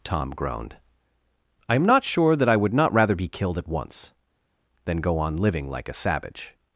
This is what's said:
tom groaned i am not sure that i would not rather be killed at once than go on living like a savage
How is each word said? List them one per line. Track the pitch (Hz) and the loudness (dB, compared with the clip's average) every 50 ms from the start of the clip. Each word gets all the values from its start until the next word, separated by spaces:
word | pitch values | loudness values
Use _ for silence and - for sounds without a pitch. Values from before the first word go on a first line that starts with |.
| _ | _
tom | - - 78 69 67 | -4 -4 -4 -4 -6
groaned | 69 65 69 67 60 55 55 52 - _ _ _ _ _ _ _ _ _ _ _ _ _ _ _ _ _ _ | -6 -6 -6 -6 -6 -8 -10 -12 -16 _ _ _ _ _ _ _ _ _ _ _ _ _ _ _ _ _ _
i | - 117 | 0 2
am | 135 165 | 2 4
not | 208 254 269 - | 4 4 4 2
sure | - - 170 165 160 160 | 0 0 2 4 4 4
that | 147 131 117 | 4 4 4
i | 113 | 4
would | 107 101 101 110 | 4 4 2 2
not | 135 160 - - | 2 2 4 4
rather | 110 110 101 101 | 4 4 4 2
be | 87 92 | 0 -2
killed | 82 - - 101 90 85 | -6 -4 -4 -4 -2 -2
at | 85 80 | -4 -6
once | 82 80 76 - - - - - - _ _ _ _ _ _ _ _ _ _ _ _ _ _ _ | -4 -6 -6 -6 -8 -12 -14 -16 -16 _ _ _ _ _ _ _ _ _ _ _ _ _ _ _
than | 90 85 82 | -4 -4 -2
go | 80 87 85 80 | 0 0 0 0
on | 78 80 78 | -2 -2 -2
living | 82 101 107 87 78 69 67 | 0 0 0 0 -2 -6 -6
like | 65 64 - - | -8 -8 -8 -8
a | |
savage | 67 - - 98 80 69 - - - - - - _ _ _ _ _ | -8 -4 -2 -2 -2 -2 -6 -10 -16 -16 -20 -20 _ _ _ _ _